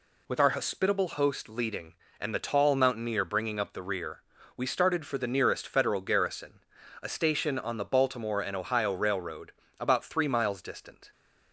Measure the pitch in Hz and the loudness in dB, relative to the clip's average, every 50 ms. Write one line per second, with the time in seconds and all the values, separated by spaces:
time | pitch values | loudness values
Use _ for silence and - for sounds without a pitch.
0 | _ _ _ _ _ _ 127 - 147 - - 135 - - - _ 190 190 202 180 | _ _ _ _ _ _ 2 4 4 4 4 0 -4 -6 -2 _ 0 0 2 0
1 | 190 165 - 147 143 143 135 - - - 110 117 120 110 101 92 82 80 - _ | -2 -2 2 2 2 2 2 -2 -12 -8 -4 -2 -2 -2 -4 -6 -10 -10 -20 _
2 | _ _ _ _ - 110 107 98 - - - 143 143 147 139 135 131 127 113 110 | _ _ _ _ -6 -2 -2 -4 -2 2 2 4 4 4 4 4 4 4 2 0
3 | 117 117 113 104 95 85 104 107 110 110 107 104 101 - - 101 90 95 98 90 | -4 -2 0 0 0 2 0 0 0 0 -2 -2 -4 -4 -4 -10 -6 -4 -4 -4
4 | 82 78 80 - _ _ _ _ - - _ - 127 127 - - 180 185 175 175 | -4 -8 -10 -12 _ _ _ _ -20 -18 _ -6 -6 -4 0 2 2 2 2 -2
5 | 156 - - 127 127 120 127 139 131 113 98 - - - - 135 127 120 104 98 | -4 -4 -4 -4 -2 0 2 2 2 2 2 0 -4 0 0 2 2 2 0 -2
6 | 95 107 107 101 90 87 - - - - - - _ _ _ - - - - - | 0 2 2 2 2 0 -2 -8 -12 -14 -18 -20 _ _ _ -20 -20 -20 -16 -10
7 | - - - - 165 156 156 - - 151 135 131 - 117 117 110 101 - - 131 | -10 -8 -4 0 0 0 0 0 -2 -2 -2 -2 -4 -4 -4 -4 -2 2 4 4
8 | 135 127 - 127 113 107 104 101 90 98 98 92 90 - 123 117 110 104 95 90 | 4 4 0 -6 -4 -2 -2 -2 -2 -2 -4 -4 -4 0 0 2 2 2 0 2
9 | 104 104 104 95 87 82 78 78 85 - _ _ _ _ _ _ 123 127 131 120 | 2 2 2 0 -2 -6 -10 -10 -12 -16 _ _ _ _ _ _ 2 2 2 2
10 | - - - 160 151 143 127 117 113 104 101 92 - 95 90 - _ - - _ | 0 -4 -4 -2 0 2 2 2 2 0 -2 -4 -8 -12 -12 -12 _ -18 -20 _
11 | - - _ _ _ _ _ _ _ _ | -20 -20 _ _ _ _ _ _ _ _